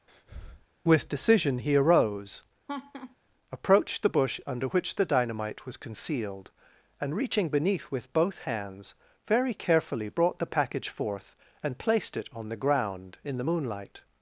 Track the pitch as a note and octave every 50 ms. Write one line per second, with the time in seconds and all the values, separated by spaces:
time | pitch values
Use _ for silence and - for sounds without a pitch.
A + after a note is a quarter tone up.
0 | _ _ - - _ - - - - - - - _ _ _ _ _ E3 D#3+ D#3
1 | - - - C3+ - - A3+ G3 - C#3+ B2+ B2 G#2 D3 C#3+ C#3 C#3 D#3 F3 D#3
2 | B2 A2 G2+ G2+ G2+ G2 - - _ _ _ _ _ - C#4+ C#4 B3+ - - C4
3 | B3+ B3+ _ _ _ _ _ _ _ _ - - - - F#3+ G3+ - - - -
4 | - G#3 - D#3 C3+ C3 - - - - B2+ B2 B2+ C3 - F3+ E3+ - - -
5 | F#3+ - C#3+ C3 B2 A#2 A2+ A2 G#2+ G#2+ G#2+ - - C3 A#2+ - - A#2 A2 -
6 | - - D#3 B2+ G#2+ G2+ G2 G2 F#2+ - _ _ _ _ _ _ _ _ _ _
7 | D3 C#3 D3+ G3+ C4 - - G#3+ F#3 D3+ C#3 C#3+ D3+ F#3 G3+ D3+ - - C#3 B2
8 | - _ _ D#3+ E3+ G3 - - - - A#2+ G#2+ G2+ G2 F#2+ G2 G2+ - - _
9 | _ _ _ _ _ - G#3 B3 C4 C4 A3 - - - E3 D#3+ - - D3+ A#2
10 | G#2+ G#2 - - E3+ F3+ - - E3+ - - D#3 C#3 C3 - C#3 - - - -
11 | C3+ G#2+ G2+ G2 - - - _ _ _ _ _ - C#3+ B2+ - - A3+ A3+ A3
12 | - - - A#2 G#2 - - A#2 A2 G#2+ A2+ G#2 B2 C#3 C#3+ C3 A2+ G2+ F#2+ F#2
13 | F#2 F#2 F2+ _ - C#3+ C3+ B2 B2 D3 E3+ E3+ D3 A#2+ G#2 G2+ G2+ - _ -
14 | _ _ _ _